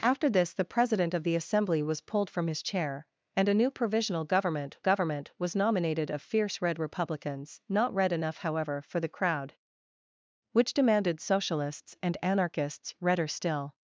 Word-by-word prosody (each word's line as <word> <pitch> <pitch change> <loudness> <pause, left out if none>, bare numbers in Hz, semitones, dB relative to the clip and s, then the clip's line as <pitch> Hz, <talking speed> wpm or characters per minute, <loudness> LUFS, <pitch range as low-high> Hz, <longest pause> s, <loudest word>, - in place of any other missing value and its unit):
After 265 +4 +3
this 180 -4 +3
the 190 - 0
president 215 -5 +2
of 170 -3 0
the 170 0 +1
Assembly 170 -2 +1
was 155 0 -2
pulled 205 -3 -1
from 170 -2 -2
his 155 -1 -3
chair, 150 -6 -2 0.3
and 195 +1 +3
a 200 - +5
new 230 +5 +5
provisional 220 -9 0
government 160 -6 0
government 170 -7 +1
was 180 +2 -3
nominated 170 -7 +1
of 150 -1 -4
fierce 210 -4 -1
Red 170 -2 +1
Republicans, 155 -3 -5
not 215 +6 +2
red 190 -2 +2
enough, 160 -1 -2
however, 155 -4 -2
for 170 +4 -4
the 165 - -2
crowd, 155 -5 -1 1.0
which 235 +2 +4
demanded 210 - +4
Socialists 165 -5 -1
and 175 -1 -1
Anarchists 175 -6 -1
redder 180 -2 +2
still. 150 -3 -3
175 Hz, 165 wpm, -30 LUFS, 155-200 Hz, 1.0 s, a